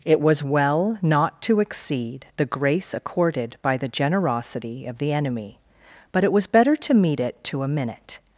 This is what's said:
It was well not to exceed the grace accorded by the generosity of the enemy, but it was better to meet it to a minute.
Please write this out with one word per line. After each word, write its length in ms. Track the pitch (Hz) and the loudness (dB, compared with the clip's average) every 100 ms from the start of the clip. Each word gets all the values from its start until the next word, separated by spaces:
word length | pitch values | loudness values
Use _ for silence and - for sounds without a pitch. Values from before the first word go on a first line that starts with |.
It 160 | - 156 | 2 4
was 240 | 151 147 | 4 2
well 540 | 143 143 143 151 202 220 | 0 2 2 2 0 0
not 400 | 170 151 156 _ | 2 2 0 _
to 160 | - 214 | 0 0
exceed 640 | 208 - - 135 117 131 - - | 0 -6 -4 -4 -4 -10 -14 -4
the 80 | |
grace 480 | 123 135 139 165 - | -4 0 0 0 -2
accorded 640 | 131 - - 170 151 117 - | -8 -6 0 0 0 -6 -4
by 160 | 135 131 | -2 -2
the 100 | 131 | -4
generosity 1000 | - 143 190 160 120 - 120 113 123 127 | -2 0 0 0 -2 -6 -10 -10 -10 -12
of 100 | 120 | -6
the 160 | 147 | -2
enemy, 460 | 147 143 120 101 - _ _ - - _ | 0 -2 -4 -8 -16 _ _ -20 -20 _
but 100 | 185 | 0
it 80 | 196 | 2
was 160 | 196 190 | 2 4
better 300 | 226 247 302 | 4 4 2
to 180 | - | 4
meet 240 | 240 175 143 | 4 4 0
it 240 | 123 - | -4 -4
to 180 | - 139 | -6 -4
a 40 | 135 | -2
minute. 540 | 147 120 - - - _ | -2 -4 -8 -14 -16 _